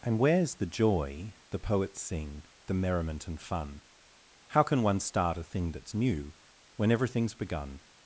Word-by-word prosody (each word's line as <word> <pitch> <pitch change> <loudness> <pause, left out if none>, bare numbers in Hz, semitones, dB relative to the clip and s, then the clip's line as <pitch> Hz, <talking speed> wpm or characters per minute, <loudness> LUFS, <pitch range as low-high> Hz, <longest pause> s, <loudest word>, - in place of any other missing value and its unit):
"And 115 -2 +1
where's 155 +5 +5
the 100 - -2
joy 90 -2 0 0.2
the - - -3
poets 100 -2 -1
sing, 75 -4 -7 0.2
the - - -3
merriment 85 -5 -1
and 80 -2 -7
fun? 75 -5 -6 0.6
How 150 - +6
can 145 -3 +2
one 100 -3 +3
start 90 -3 +1
a 85 - -6
thing 85 -1 -4
that's - - -12
new 105 - 0 0.4
when 105 +2 +3
everything's 115 -2 +2
begun? 70 -1 -7
95 Hz, 165 wpm, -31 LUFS, 80-115 Hz, 0.6 s, How